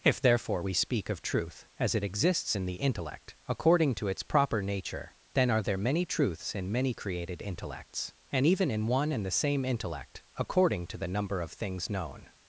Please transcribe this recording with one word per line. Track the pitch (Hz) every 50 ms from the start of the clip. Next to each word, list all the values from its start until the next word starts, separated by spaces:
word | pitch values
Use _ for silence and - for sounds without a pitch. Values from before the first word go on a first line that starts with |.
| -
If | 160 120 -
therefore | - 127 120 117 - - 104 90
we | 87 95 95
speak | - - - 127 107 - -
of | 101 -
truth, | - - - 117 85 80 - - - _ _
as | - 135 104 -
it | 107 92
exists | 95 95 101 127 180 180 - - -
in | - 101 92
the | 92 90
intellect, | - 139 139 120 - 85 76 - - _ - - _ _ -
according | 110 - - 160 175 170 160 143 123
to | - 110 98
its | 95 -
proper | - _ - 147 139 - 127 104
nature, | 98 98 101 98 - - - 73 - - - _ _ _
then | _ 135 127 123
are | 113 110
there | 101 110 98 95
many | 101 120 143 170 180
truths | - - - 147 101 82 - - - -
in | 101 92 95
many | 107 123 131 131
created | 120 - - 101 90 87 87 87 90 80
intellects; | - 104 90 - - 73 67 - - _ - - - - - _ _ _
and | - 131 131
even | 160 190 175 190 143
in | 110 107 107
one | 113 123 135 147 156
and | 151 117 95
the | 92
same | - - - 143 143 139 131
intellect, | 131 127 110 - 87 78 71 67 - _ - _ _ _
according | - - - - 180 185 160 113 90 87
to | - -
the | 87 90
number | 87 92 104 104 92 101 90
of | 85 82 -
things | - 113 98 92 90 - -
known. | 101 95 85 71 50 - - - - _ _